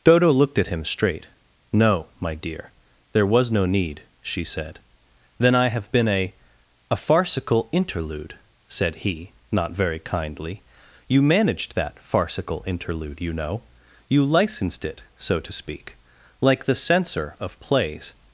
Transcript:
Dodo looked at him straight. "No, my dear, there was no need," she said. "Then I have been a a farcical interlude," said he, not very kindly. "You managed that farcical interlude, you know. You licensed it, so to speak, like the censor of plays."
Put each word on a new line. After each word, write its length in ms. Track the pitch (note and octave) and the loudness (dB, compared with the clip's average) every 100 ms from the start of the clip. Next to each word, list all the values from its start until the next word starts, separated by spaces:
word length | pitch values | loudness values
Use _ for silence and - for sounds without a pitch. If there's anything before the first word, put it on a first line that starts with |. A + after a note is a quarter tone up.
Dodo 280 | - E3 E3+ | 8 8 6
looked 260 | C3 C#3+ - | 6 4 2
at 100 | F#2 | 0
him 160 | E2 | -2
straight. 440 | D#2+ - G2+ D#2+ - _ _ _ _ | -4 0 0 0 -12 _ _ _ _
"No, 360 | G#2+ A2 F2+ D#2 _ | 2 4 2 -4 _
my 140 | F2 | -8
dear, 380 | D#2+ E2 D#2+ - _ _ _ _ | -6 -10 -10 -14 _ _ _ _
there 140 | A2 | 0
was 260 | G2+ A#2 B2 | 4 4 4
no 160 | G#2+ F#2 | 2 2
need," 340 | G2 E2+ D2 - _ | 0 -2 -6 -18 _
she 240 | - - | -8 -6
said. 360 | - - D#2 - _ _ _ _ _ _ | -6 -8 -8 -14 _ _ _ _ _ _
"Then 160 | A#2+ | 2
I 140 | B2 B2 | 4 0
have 220 | A#2 - | -2 -2
been 160 | A#2+ A2+ | 0 2
a 260 | G2 F#2 - _ _ _ _ _ | 2 -2 -8 _ _ _ _ _
a 60 | |
farcical 760 | A#2+ - D#3+ F3+ - - A2+ - | -6 2 0 2 -6 0 -2 0
interlude," 640 | F3+ F3+ F2+ D#2 D2+ D2+ - _ _ | -4 -2 -6 -6 -8 -12 -18 _ _
said 300 | _ - F2 D#2+ | _ -4 -4 -2
he, 280 | G#2 D#2+ E2+ _ _ | -6 -6 -12 _ _
not 220 | G2+ E2 | -2 -2
very 260 | E2+ F2+ D#2+ | -2 -2 -2
kindly. 640 | - F2 D#2 D2+ D#2+ G2+ _ - - - - | -4 -4 -4 -8 -10 -12 _ -20 -20 -20 0
"You 140 | C3+ | 2
managed 540 | C#3+ F3+ G#3 F#2 - | 4 4 2 -2 -6
that 240 | - D2+ - | -4 -6 -8
farcical 640 | - G#2 E2+ - F2 D#2+ | -2 0 0 -4 -6 -8
interlude, 560 | - F2+ - E2 D2+ D2+ | -6 -6 -6 -6 -8 -8
you 100 | E2+ | -6
know. 320 | D#2+ D#2 A2 - _ _ _ _ | -6 -6 -6 -10 _ _ _ _
You 160 | C#3+ | 0
licensed 580 | C#3 E3 G#3+ - F#2 - | 2 2 0 -2 -4 -4
it, 180 | - - - | -10 -12 -20
so 240 | - - F2 | -10 -2 -2
to 140 | - | -2
speak, 460 | - - D#2 - - _ _ - _ | -10 -10 -12 -14 -20 _ _ -20 _
like 240 | C3 C3 | 2 2
the 120 | - B2+ | 0 -2
censor 600 | - F3 F3+ - D2 - | 2 2 2 -6 -8 -8
of 220 | F2+ - | -10 -10
plays." 540 | - C3+ E2+ D#2 - - _ | 0 0 0 -6 -14 -18 _